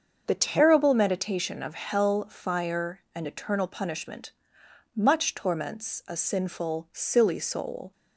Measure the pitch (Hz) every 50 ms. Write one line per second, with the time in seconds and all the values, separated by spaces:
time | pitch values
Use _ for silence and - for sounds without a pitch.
0 | _ _ _ _ _ - 190 - - - - - 302 320 320 294 302 285 262 226
1 | 208 185 185 175 - - 196 180 - - 156 139 127 147 160 - - - - 202
2 | 202 202 202 208 202 208 - - - 185 180 180 175 170 170 170 170 175 180 -
3 | _ _ _ 170 165 - - - - - 208 202 190 185 - - 202 175 156 -
4 | - - 113 - 220 - _ _ _ _ _ _ - - - - _ _ _ 220
5 | 202 262 320 320 - - - - - 190 170 160 151 147 - 220 - - - -
6 | _ - 175 165 - - - 190 185 180 - - 175 165 160 160 165 _ _ -
7 | - - - 240 226 190 160 - - - - - - - - - - 190 _ _
8 | _ _ _